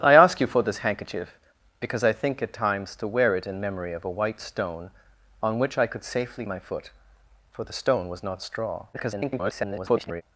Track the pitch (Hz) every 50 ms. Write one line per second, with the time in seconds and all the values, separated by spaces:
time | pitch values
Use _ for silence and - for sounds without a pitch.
0 | - 143 143 156 175 180 - - 131 113 - 123 104 110 101 - - 110 101 -
1 | - - - 95 90 - - _ _ _ _ _ _ _ _ _ - - - 113
2 | 120 110 107 - - 139 131 - 117 107 - - 113 104 101 98 101 - - -
3 | 117 104 107 123 127 113 95 92 - 101 95 98 104 101 98 92 90 87 85 85
4 | - 92 90 95 107 110 113 - - - _ - 101 90 82 85 87 92 - -
5 | _ - _ _ _ _ _ _ - 110 110 117 131 139 - 139 120 113 - -
6 | - - - 123 123 120 - - 113 104 95 92 - - - 73 - - - -
7 | _ - - _ _ _ - _ _ _ _ - 113 - - - - 143 131 104
8 | 90 90 90 87 - 98 92 92 - - - - 113 104 85 - - - - -
9 | - 120 107 101 143 139 131 123 92 104 - - - 101 98 - 95 - 120 110
10 | - - 85 85 - _ _